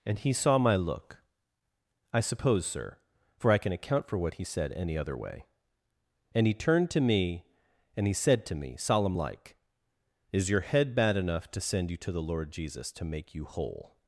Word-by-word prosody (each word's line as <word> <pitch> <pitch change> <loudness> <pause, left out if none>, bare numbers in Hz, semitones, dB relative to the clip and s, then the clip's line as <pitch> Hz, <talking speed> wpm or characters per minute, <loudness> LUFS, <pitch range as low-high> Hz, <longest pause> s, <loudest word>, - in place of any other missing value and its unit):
And 105 0 -2
he 135 +5 +1
saw 135 +2 +5
my 120 -5 +5
look, 90 -3 -4 0.9
I - - +3
suppose, - - +1
sir, - - -6 0.4
for 115 - +4
I 105 - +8
can 105 -1 -3
account 115 +11 -1
for 105 - -3
what 85 -3 -2
he - - -8
said - - -3
any 85 -3 -4
other 75 - -4
way; - - -10 0.9
and 115 -1 +5
he 110 - +4
turned 165 - +3
to 160 - +3
me, 95 -8 +2 0.5
and 100 - 0
he 100 - +2
said 120 +2 +4
to - - -5
me, 65 -5 -9
solemn 100 -4 +2
like, 80 -7 -6 0.7
'Is 95 0 +1
your 100 -1 +3
head 145 +4 +2
bad 110 -4 +4
enough 85 -3 -2
to 100 - -6
send 90 -3 -1
you 85 - -5
to 95 - -7
the 85 -2 -3
Lord 80 -2 -4
Jesus 80 -3 -8
to - - -10
make 80 +1 -8
you 75 -1 -7
whole? - - -8
95 Hz, 200 wpm, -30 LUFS, 85-110 Hz, 0.9 s, I